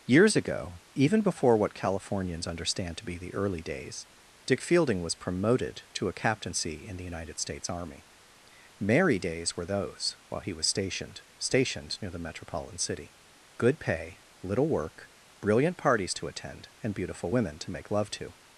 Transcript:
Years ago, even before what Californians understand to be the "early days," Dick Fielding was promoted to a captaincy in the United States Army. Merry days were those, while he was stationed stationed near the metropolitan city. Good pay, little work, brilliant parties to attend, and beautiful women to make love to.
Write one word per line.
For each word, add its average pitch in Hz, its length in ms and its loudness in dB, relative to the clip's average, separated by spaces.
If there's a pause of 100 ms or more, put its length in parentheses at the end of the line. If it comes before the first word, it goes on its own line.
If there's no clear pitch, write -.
Years 185 300 8
ago, 87 440 -2 (160)
even 160 260 6
before 139 360 6
what 98 180 4
Californians 95 720 -2
understand 85 500 -4
to - 80 -14
be 87 140 -6
the 90 160 -10
"early 98 260 -2
days," 71 460 -8 (400)
Dick 131 120 4
Fielding 139 420 2
was 82 120 -2
promoted 95 720 0 (100)
to - 140 -2
a 85 60 -2
captaincy 90 760 -4
in 95 100 -10
the 90 60 -10
United 82 340 -8
States - 320 -6
Army. 87 380 -8 (720)
Merry 120 400 4
days 85 360 -4
were 87 100 -4
those, - 520 -4 (120)
while 85 120 -6
he 104 120 -6
was 78 140 -2
stationed - 540 -2 (160)
stationed - 640 0
near 98 80 -6
the 85 160 -8
metropolitan 80 540 -8
city. - 340 -6 (460)
Good 127 200 4
pay, 85 420 -4 (200)
little 104 280 0
work, 82 420 -4 (280)
brilliant 131 380 2
parties 110 380 2
to - 120 -6
attend, 76 420 -12 (120)
and 104 140 -4
beautiful 87 360 -4
women 90 300 0
to - 120 -10
make 73 200 -10
love 104 200 0
to. - 280 -12 (180)